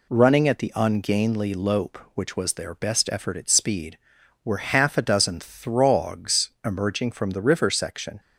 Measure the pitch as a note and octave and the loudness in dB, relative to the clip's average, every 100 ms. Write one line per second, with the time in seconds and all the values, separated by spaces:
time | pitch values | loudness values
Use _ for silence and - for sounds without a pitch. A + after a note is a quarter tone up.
0 | _ A#2 B2 C#3+ D3 B2+ A#2 A2+ A2 G#2+ | _ 4 6 6 2 0 -4 0 0 0
1 | G2 G#2 A2 A2 G#2 F#2+ G2 G#2 F2 - | 0 0 0 0 -4 -2 0 0 -2 -10
2 | - - F#2 - F2+ - F2 F2 G#2 A2+ | -10 -8 -6 -4 -6 -6 -10 -6 -2 -2
3 | - G#2 - F2 - - - G2 D#2+ - | -2 -4 -6 -8 0 0 2 -4 -6 -14
4 | _ _ _ _ A#2+ G2 - C3+ C#3+ - | _ _ _ _ -6 -4 2 2 4 0
5 | A#2 G2+ G2 E2+ - - B2 A#2 C3+ G#2+ | 2 2 2 -2 -12 -12 -4 2 4 4
6 | F2 F2 F2+ - - _ A#2 F#2+ G2+ - | 0 -10 -2 -2 -2 _ -6 -2 -2 -2
7 | B2 - G2+ F#2+ A2+ E3 G2+ - D#2+ - | -6 -4 -4 0 0 2 2 0 -4 -8
8 | - - _ | -12 -14 _